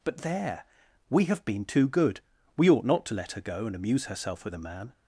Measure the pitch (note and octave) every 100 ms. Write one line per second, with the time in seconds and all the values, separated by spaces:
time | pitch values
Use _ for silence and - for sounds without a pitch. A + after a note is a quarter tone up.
0 | - C#3 E3 F#3 F3+ E2 - _ _ _
1 | _ D3+ F3+ G#2 - G2+ G2+ C#3+ C3+ E3+
2 | D3 - _ _ _ - F3 C3 A#2+ E3+
3 | - G2+ F2 - F#2+ F2+ A2 F#2 G2+ C3+
4 | - F#2+ - F2 - E2+ E2 F2+ A2+ _